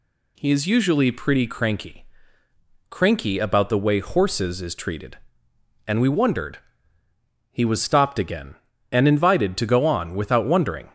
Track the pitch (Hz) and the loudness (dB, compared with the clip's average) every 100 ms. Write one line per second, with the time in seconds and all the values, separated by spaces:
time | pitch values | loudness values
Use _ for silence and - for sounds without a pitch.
0 | _ _ _ _ 135 143 156 240 185 147 | _ _ _ _ 0 0 2 2 2 2
1 | 127 120 - 135 117 - 113 104 - - | 2 0 0 2 0 -2 -2 -2 -6 -18
2 | - - - _ _ _ _ _ _ - | -20 -20 -20 _ _ _ _ _ _ 0
3 | 190 226 107 95 104 101 101 104 104 101 | 2 2 0 -2 2 2 2 0 2 0
4 | - 180 190 - 92 87 87 - - 80 | 0 0 0 0 -4 -4 -8 -6 -6 -8
5 | 64 - - _ _ _ _ _ - 107 | -12 -20 -20 _ _ _ _ _ -4 0
6 | 131 151 240 123 73 - _ _ _ _ | 0 2 0 -2 -6 -14 _ _ _ _
7 | _ _ _ _ _ - 117 110 - 147 | _ _ _ _ _ -2 0 0 2 2
8 | 139 - 87 82 69 - _ _ _ 123 | 2 -2 -6 -8 -12 -20 _ _ _ 2
9 | 143 147 175 185 98 90 110 123 156 113 | 4 4 2 2 0 -2 0 2 2 -2
10 | 85 92 104 120 107 180 131 78 - | -4 -6 0 0 2 0 0 -6 -12